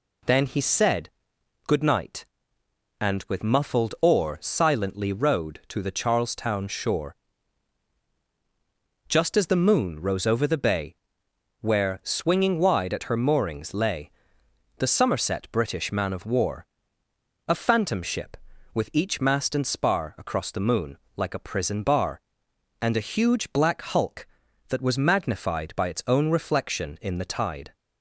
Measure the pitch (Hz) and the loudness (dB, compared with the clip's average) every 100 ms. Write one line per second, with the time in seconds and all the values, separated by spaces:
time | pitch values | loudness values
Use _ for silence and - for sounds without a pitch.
0 | _ _ - 127 139 147 - - 208 95 | _ _ 2 2 2 -2 0 2 2 2
1 | 80 _ _ _ _ _ - 147 151 110 | -6 _ _ _ _ _ 0 2 4 2
2 | - - - _ _ _ _ _ _ _ | 0 -14 -16 _ _ _ _ _ _ _
3 | 104 98 - 95 107 131 147 123 113 - | 0 0 -2 -4 2 2 2 0 0 2
4 | 170 120 78 73 - - 160 131 98 98 | 4 4 2 -4 -8 0 2 2 -2 -2
5 | 101 98 147 104 80 76 _ 110 95 - | -4 0 0 0 -2 -10 _ -4 -4 -2
6 | 120 117 120 - 120 104 98 - 120 90 | 0 0 0 -4 -4 -2 -4 -4 -2 -2
7 | 73 - _ _ _ _ _ _ _ _ | -2 -12 _ _ _ _ _ _ _ _
8 | _ _ _ _ _ _ _ _ _ _ | _ _ _ _ _ _ _ _ _ _
9 | - 156 170 214 180 180 185 190 92 78 | 0 0 2 0 2 2 4 4 2 -2
10 | 90 95 113 117 139 151 117 90 76 _ | -2 0 2 2 2 2 0 0 -4 _
11 | _ _ _ _ _ _ 110 107 98 95 | _ _ _ _ _ _ 2 2 2 -2
12 | - - 165 185 190 165 185 127 92 98 | -6 -2 2 2 2 4 4 2 0 -4
13 | - 117 127 151 92 73 87 101 110 82 | -2 0 2 2 0 -4 -8 -2 -2 -2
14 | 73 _ _ _ _ _ _ _ 170 - | -10 _ _ _ _ _ _ _ -2 2
15 | 254 143 - - - 113 113 85 - 104 | 2 2 -2 -4 -2 -2 -2 -4 -2 -2
16 | 98 92 110 123 92 69 - _ _ _ | -2 -4 -2 0 0 -2 -14 _ _ _
17 | _ _ _ _ - 170 - 233 208 98 | _ _ _ _ -4 -2 2 2 2 -4
18 | 85 - - - - - - 110 110 147 | -4 -6 -8 -16 -18 -20 -6 -4 -2 -2
19 | 190 - 131 139 - 147 139 - 123 92 | -2 -2 0 0 0 -4 -4 0 0 0
20 | 78 - - 98 - - 104 113 73 73 | -4 -10 -4 -4 -4 -2 2 2 0 -12
21 | _ - 92 98 - 101 92 104 104 147 | _ -6 -4 -4 -4 -4 -2 -2 2 2
22 | 87 71 _ _ _ _ _ _ 117 110 | 0 -4 _ _ _ _ _ _ 0 0
23 | - - 233 240 - 143 160 - - 175 | -2 0 2 0 -2 2 2 0 -2 0
24 | 104 - - _ _ _ _ 127 127 127 | 0 -6 -20 _ _ _ _ -2 0 2
25 | 147 190 - 101 - 80 78 - 90 - | 2 2 0 -2 -2 -4 -4 -4 -4 -4
26 | - 131 156 160 - 147 - - 78 73 | 0 2 4 0 0 -2 -2 -6 -6 -6
27 | 98 87 90 - 104 73 69 _ _ _ | -4 -4 -4 -4 -4 -4 -14 _ _ _